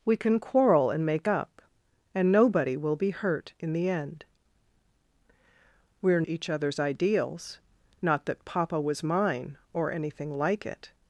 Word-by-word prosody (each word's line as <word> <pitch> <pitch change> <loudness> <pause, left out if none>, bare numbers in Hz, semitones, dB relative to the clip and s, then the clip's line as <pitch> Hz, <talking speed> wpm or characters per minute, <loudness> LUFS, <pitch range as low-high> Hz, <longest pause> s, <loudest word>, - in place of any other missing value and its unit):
We 225 0 +4
can 220 +1 +2
quarrel 250 - +5
and 160 +1 -1
make 155 +5 0
up, 205 - -1 0.5
and 185 0 +3
nobody 180 - +5
will 150 0 -1
be 195 +5 0
hurt 180 -5 -3
in 160 -1 -4
the 175 +3 0
end. 160 -2 -5 1.8
We're 180 -3 +4
each 165 +2 -5
other's 150 -2 -2
ideals 170 +5 -1 0.4
not - - +1
that - - -6
papa 165 -3 -2
was 150 0 -3
mine, 160 -5 -1 0.2
or 165 -2 -1
anything 150 -3 -6
like 195 +9 0
it. - - -11
165 Hz, 145 wpm, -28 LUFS, 150-190 Hz, 1.8 s, quarrel